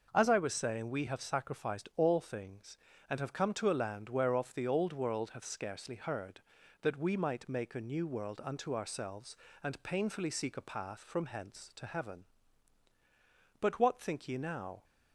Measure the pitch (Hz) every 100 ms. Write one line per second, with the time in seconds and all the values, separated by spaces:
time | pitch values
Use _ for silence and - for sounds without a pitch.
0 | _ - 226 220 151 - 123 113 117 135
1 | 127 135 - 139 - 135 120 104 - -
2 | 160 170 - 110 98 98 - - - -
3 | - 139 139 - 196 208 220 151 110 104
4 | 110 127 127 123 127 - 123 143 180 143
5 | 127 113 113 - - - 107 98 - 120
6 | - 131 95 - _ - - _ 156 143
7 | 170 202 160 123 - 127 120 127 117 151
8 | 170 120 104 104 139 139 - 120 104 -
9 | 101 101 117 - - - 143 135 - 180
10 | 208 - 170 - 135 127 - 113 95 107
11 | - 175 143 117 98 - - - - 170
12 | 120 90 95 _ _ _ _ _ _ _
13 | _ _ _ _ _ _ 208 190 247 -
14 | - 147 - 131 156 156 92 92 _ _
15 | _